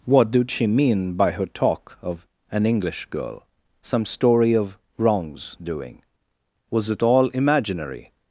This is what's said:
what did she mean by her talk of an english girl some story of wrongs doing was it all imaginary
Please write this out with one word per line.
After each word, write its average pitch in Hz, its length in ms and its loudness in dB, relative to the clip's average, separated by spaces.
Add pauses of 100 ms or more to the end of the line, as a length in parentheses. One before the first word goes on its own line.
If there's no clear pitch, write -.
what 120 260 4
did 123 180 2
she - 180 -2
mean 104 460 2
by 92 180 2
her 98 140 -4
talk - 560 -4
of 87 240 -8 (260)
an 104 140 0
english 107 400 -2
girl 58 400 -10 (360)
some 113 240 -2
story 117 480 2
of 101 240 -2 (200)
wrongs 90 640 -2
doing 73 400 -8 (680)
was 110 200 -2
it 110 140 0
all 127 260 4
imaginary 101 800 -4 (200)